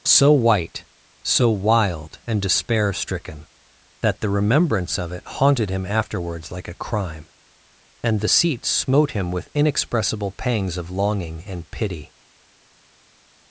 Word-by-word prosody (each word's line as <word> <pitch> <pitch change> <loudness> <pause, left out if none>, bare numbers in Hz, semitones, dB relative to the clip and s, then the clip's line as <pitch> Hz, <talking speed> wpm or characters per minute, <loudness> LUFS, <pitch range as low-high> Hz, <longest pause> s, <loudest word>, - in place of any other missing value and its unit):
So 140 +1 +8
white, 115 - +2 0.4
so 120 -2 +4
wild 100 -7 +1
and 110 -3 -1
despair 100 +3 +2
stricken, 90 -5 -6 0.6
that - - 0
the 105 - -1
remembrance 105 - +2
of 90 -2 -5
it 90 - -8
haunted 135 -7 +2
him 95 0 -3
afterwards 85 -6 -3
like 90 0 -9
a 85 - -8
crime, 90 -7 -5 0.8
and 110 -3 +1
the 110 - -1
seat 155 0 +4
smote 145 +2 +3
him 95 -4 -3
with 90 0 -5
inexpressible 110 -8 0
pangs 100 -6 -2
of 90 0 -7
longing 90 -4 -3
and 90 -4 -9
pity. 95 -9 -6
100 Hz, 135 wpm, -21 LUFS, 90-115 Hz, 0.8 s, So